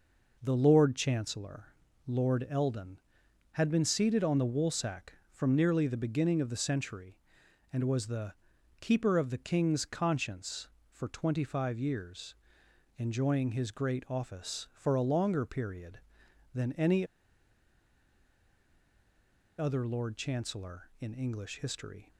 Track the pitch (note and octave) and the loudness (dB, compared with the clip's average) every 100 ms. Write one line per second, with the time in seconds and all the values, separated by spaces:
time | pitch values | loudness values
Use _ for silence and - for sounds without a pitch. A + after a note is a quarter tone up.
0 | _ _ _ _ B2+ B2+ C#3+ D#3 D3 B2+ | _ _ _ _ -2 4 8 10 8 4
1 | - A#2+ G#2+ G#2+ G2 G2 - _ _ _ | 0 0 -2 -8 -10 -14 -18 _ _ _
2 | - B2 B2+ B2+ - C#3+ C#3+ A2 F#2 F#2+ | -4 2 4 2 0 0 0 -2 -10 -16
3 | _ _ _ _ _ - D#3 E3 D3 - | _ _ _ _ _ 0 2 4 2 2
4 | G#3+ A3 F3 C#3 B2 B2+ E3 - A2+ F#2 | 2 4 4 2 2 2 0 0 -6 -8
5 | - - _ - C3+ C#3 E3+ E3 D3 A#2+ | -16 -20 _ -2 2 4 4 4 2 0
6 | A#2 A#2 E3 E3 B2+ A#2 - C#3 - G2 | -2 0 2 2 0 -4 -2 -2 -2 -12
7 | F#2 - _ _ _ _ _ C3 B2+ C3 | -16 -20 _ _ _ _ _ -2 0 0
8 | A2 A2+ G#2 - _ _ _ _ - A3+ | -2 -6 -6 -10 _ _ _ _ 2 2
9 | A3+ F3 C3+ B2 - F3 E3 D3+ - - | 4 2 2 -4 -2 2 4 2 -2 -2
10 | E3+ D3 - F#2 - - - _ _ - | 0 0 -4 -8 -10 -12 -14 _ _ -10
11 | B2+ - D#3+ D#3 C#3 C#3+ C3 A#2 C#3 B2 | -10 -4 -2 -2 -2 -2 -2 -2 -4 -4
12 | F2 F#2+ - - _ _ _ _ _ - | -8 -14 -18 -18 _ _ _ _ _ -6
13 | A#2 A2+ C3+ C#3+ B2+ A#2 A#2 - C3+ B2+ | -4 0 0 2 0 -2 -4 -4 -4 -4
14 | - B2+ A#2+ F#2 - - - - C#3+ C3 | -4 -6 -6 -10 -10 -10 -12 -4 0 2
15 | B2+ D#3+ G3 E3 A#2+ - G#2+ F2+ E2+ G2+ | 2 2 2 0 -2 -4 -6 -8 -14 -18
16 | - _ _ _ _ B2 B2 D3 D#3+ F#3 | -20 _ _ _ _ -4 -4 0 2 2
17 | F#3 _ _ _ _ _ _ _ _ _ | 0 _ _ _ _ _ _ _ _ _
18 | _ _ _ _ _ _ _ _ _ _ | _ _ _ _ _ _ _ _ _ _
19 | _ _ _ _ _ - D3 C3 A#2+ A#2+ | _ _ _ _ _ -4 -2 0 -2 -2
20 | A#2 A2 - B2 A#2 G#2 F#2 F2 - - | -4 -4 -4 -4 -4 -8 -10 -12 -16 -10
21 | A2+ A#2+ B2+ A2 G2 - C3+ - G#2 G2 | -10 -4 -4 -4 -8 -8 -8 -8 -12 -14
22 | - | -18